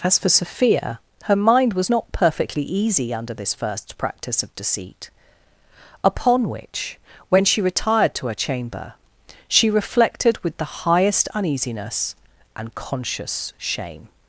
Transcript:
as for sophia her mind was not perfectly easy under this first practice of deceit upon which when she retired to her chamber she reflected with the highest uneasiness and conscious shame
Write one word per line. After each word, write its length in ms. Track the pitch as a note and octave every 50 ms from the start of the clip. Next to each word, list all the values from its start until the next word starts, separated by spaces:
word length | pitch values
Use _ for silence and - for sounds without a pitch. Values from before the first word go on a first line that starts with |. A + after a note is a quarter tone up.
| -
as 160 | F#3 F#3 -
for 100 | - F#3
sophia 680 | - - F3 - - - B3+ A#3+ F#3 - - - - - _ _ _ _ -
her 120 | - G3+
mind 380 | G3+ G#3 A3 A#3+ C4 C4 A#3+ F#3+
was 180 | F#3 F#3 -
not 220 | A#3+ A#3 - -
perfectly 500 | - - F#3+ D#3+ - - - - - D3
easy 520 | C#3+ - - G3 G#3+ A3+ F#3+ - B2+ A#2 A#2
under 200 | A2+ A#2 A#2 A2
this 200 | G#2+ G2+ - -
first 420 | - A#2 G#2+ G2+ F#2+ - - -
practice 440 | - - G2+ - _ - B2+ A#2 - -
of 100 | - _
deceit 540 | - G2+ - - G#2 F#2 F#2 - _ - - _ _ _ _ _ _ _ _ _ _ _ _ _ - - - - _ -
upon 460 | G3 - - - B3 A#3+ B3+ A#3+ D#3
which 480 | G#2 - - _ - - - - - _ _ _ - - - _
when 140 | F3+ F#3+ G3
she 180 | - - A3
retired 520 | F#3 F#3 - - - A3 A3+ A3+ G3+ D3 -
to 120 | - -
her 60 | A#2+ G#2+
chamber 600 | - - - C3+ B2 B2 A#2 - - E2 - - _ _ _ _ _ _ - - - _
she 220 | _ - - - A3
reflected 680 | G#3 G#3+ G3 - - A#3+ A#3 - - - - A#3+ A3 - -
with 140 | E3+ -
the 60 | - D#3
highest 640 | - - - - E3+ E3+ F3+ F#3+ G3+ G3+ - - - -
uneasiness 800 | G#3+ G3+ E3 C#3+ C3 - B2 A2+ G#2+ G2+ A2 - - - - - _ _ _ _ _ _ _ _
and 180 | - A2+ A2+ _
conscious 800 | - - - C#3 B2+ B2 - - - - - - - - - _
shame 520 | _ - - - - G2 F2 D#2+ D#2 F#2 - _ _ _